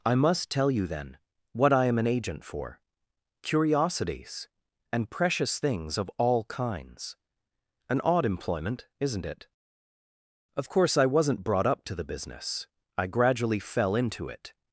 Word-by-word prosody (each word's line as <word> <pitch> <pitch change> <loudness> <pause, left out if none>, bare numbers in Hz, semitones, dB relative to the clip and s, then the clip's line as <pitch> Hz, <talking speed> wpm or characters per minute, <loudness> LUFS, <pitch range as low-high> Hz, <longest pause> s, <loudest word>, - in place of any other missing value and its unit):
I 115 +2 +3
must 165 +7 +3
tell 140 0 +2
you, 105 -8 0
then, 70 -5 -9 0.3
what 140 +5 +5
I 130 -2 +6
am 120 -2 +3
an 115 - +2
agent 120 -1 -2
for - - -10 0.6
curiosities 155 +2 0 0.4
and 115 -2 -1
precious 175 -5 +1
things 85 - -2
of - - -2
all 120 -2 +3
kinds. 85 - -7 0.7
An 125 +2 +2
odd 170 -3 +4
employment, 95 +2 -3
isn't 105 -11 -2
it? - - -10 1.1
Of 140 -1 -4
course, 180 -5 +4
I 135 - +7
wasn't 140 -6 +2
brought - - +2
up - - +1
to - - -7
the - - -7
business; - - -6 0.3
I 90 - 0
gradually 120 0 +2
fell 95 0 0
into 115 -1 -1
it. - - -14
125 Hz, 150 wpm, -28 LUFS, 100-140 Hz, 1.1 s, I